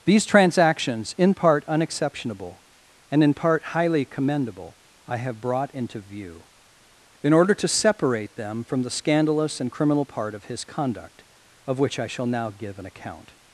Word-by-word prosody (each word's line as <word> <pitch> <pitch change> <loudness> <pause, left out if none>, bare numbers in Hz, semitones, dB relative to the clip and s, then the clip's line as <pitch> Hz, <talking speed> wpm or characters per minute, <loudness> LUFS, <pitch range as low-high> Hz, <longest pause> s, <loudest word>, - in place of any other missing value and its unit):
These 200 +4 +6
transactions, 160 - +4
in 190 +2 +5
part 160 -4 +3
unexceptionable, 135 - -4 0.5
and 150 +2 +5
in 145 -1 +5
part 160 +1 +1
highly 165 -3 0
commendable, 135 -6 -4 0.3
I 120 - -4
have 120 -2 -8
brought 130 +3 -3
into 120 -3 -8
view, 100 -5 -16 0.8
in 145 +2 +3
order 175 +6 +6
to 185 - -2
separate 140 - +1
them 115 0 -8
from 130 +2 -3
the 125 - -6
scandalous 155 +2 +1
and 125 -2 -4
criminal 145 0 +1
part 105 -3 -7
of 105 - -14
his 120 -2 -8
conduct, 125 -11 -7 0.4
of 135 -1 -3
which 140 -1 -1
I 115 - -3
shall 125 +3 -6
now 120 -2 -3
give 100 -1 -13
an 95 - -13
account. 95 - -16
135 Hz, 165 wpm, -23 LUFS, 115-155 Hz, 0.8 s, These